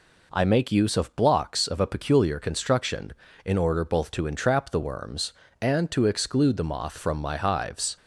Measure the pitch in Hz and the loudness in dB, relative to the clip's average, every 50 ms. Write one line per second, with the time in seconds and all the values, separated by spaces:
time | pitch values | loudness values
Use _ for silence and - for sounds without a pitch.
0 | _ _ _ _ _ _ - 92 92 95 107 123 127 - 104 101 107 104 - - | _ _ _ _ _ _ -2 0 2 4 4 2 2 2 2 2 2 4 2 -2
1 | 82 - _ - 110 147 139 82 69 - - - - - - 78 95 - - - | -2 -2 _ 2 2 4 4 2 0 -2 -4 -4 -4 -4 0 -2 -2 -2 -2 -8
2 | - - 143 139 104 78 73 76 - - 82 - - - 131 123 - - - - | 0 4 4 4 4 2 0 -4 -4 -6 -6 -4 0 0 0 0 0 -4 -6 -6
3 | 50 - - _ - - - - _ - 98 98 85 82 80 82 82 - 87 82 | -8 -12 -16 _ -20 -20 -20 -10 _ 0 0 2 2 2 2 0 0 0 0 0
4 | 73 - - - 80 76 73 - - 123 131 139 - - - 85 71 71 64 - | 0 -2 -4 -4 -4 -4 -4 0 0 2 2 2 0 -2 -4 -4 -4 -4 -8 -8
5 | - 55 65 76 - - _ _ - _ _ _ 107 123 139 156 170 165 - 139 | -10 -10 -6 -6 -8 -8 _ _ -20 _ _ _ -2 0 0 0 0 0 0 2
6 | 117 107 101 - - - - 131 147 139 117 92 85 78 71 62 - 76 - - | 2 2 2 0 -4 -2 2 4 4 4 2 2 -2 -4 -4 -4 -6 -8 -10 -4
7 | - 82 78 76 73 71 76 73 87 98 95 71 60 - - - - - - _ | -2 -2 -2 -2 -2 -4 -4 0 0 0 0 0 -2 -6 -8 -6 -6 -8 -8 _
8 | _ | _